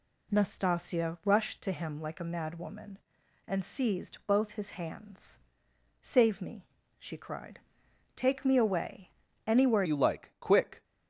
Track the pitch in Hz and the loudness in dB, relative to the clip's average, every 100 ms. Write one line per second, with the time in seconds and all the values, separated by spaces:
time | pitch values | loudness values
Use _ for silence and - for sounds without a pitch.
0 | _ _ _ 202 202 - 185 175 - 170 | _ _ _ 0 0 0 0 0 -2 -4
1 | 165 165 202 208 - - - 143 160 151 | -4 -4 2 2 2 -8 -6 -4 -6 -6
2 | 156 - 170 170 160 165 165 - 202 190 | -8 -6 -6 -4 -6 -6 -10 -12 -14 -16
3 | _ _ _ _ - 196 - - 247 180 | _ _ _ _ -6 -4 -2 -2 0 -2
4 | 165 - - 202 214 - 202 - 170 - | -6 -12 0 0 0 -6 -8 -6 -8 -8
5 | - 185 - - _ _ _ _ _ _ | -14 -16 -16 -18 _ _ _ _ _ _
6 | - 262 226 202 180 190 _ _ _ _ | 2 4 4 2 -10 -12 _ _ _ _
7 | - 156 - 147 - - _ _ _ _ | -14 -14 -10 -10 -10 -18 _ _ _ _
8 | _ - 254 269 262 262 214 180 160 - | _ 0 0 2 2 4 4 0 -4 -12
9 | 185 _ _ _ - 233 262 220 180 147 | -20 _ _ _ 2 4 6 4 2 4
10 | 123 87 - _ - 196 - - _ _ | 4 2 -10 _ 4 4 4 -16 _ _